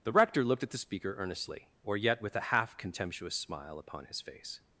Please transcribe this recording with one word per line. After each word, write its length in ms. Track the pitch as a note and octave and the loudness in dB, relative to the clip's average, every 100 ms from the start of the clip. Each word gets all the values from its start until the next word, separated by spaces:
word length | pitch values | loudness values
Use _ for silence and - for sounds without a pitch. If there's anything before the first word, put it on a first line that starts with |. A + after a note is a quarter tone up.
The 80 | - | 6
rector 320 | F3 A3+ D3 | 6 6 4
looked 200 | B2 B2+ | 4 2
at 80 | B2 | 0
the 80 | - | -6
speaker 360 | - G2 F#2+ | -6 -4 -4
earnestly, 580 | G2+ F#2+ F2 - D2+ - _ | -4 -4 -4 -8 -10 -14 _
or 120 | G#2+ | -4
yet 280 | G2+ A2+ A#2 | 2 4 2
with 120 | G#2+ | 0
a 60 | A2+ - | -2 2
half 260 | A#2 A2+ | 2 2
contemptuous 640 | - F#2+ - F2+ - F2 - | -6 -8 -4 -4 -4 -6 -6
smile 400 | - D#2 D2 D2+ | -6 -8 -8 -12
upon 280 | - D2 | -10 -12
his 140 | - - | -10 -12
face. 420 | - C2+ - - _ _ | -12 -14 -16 -16 _ _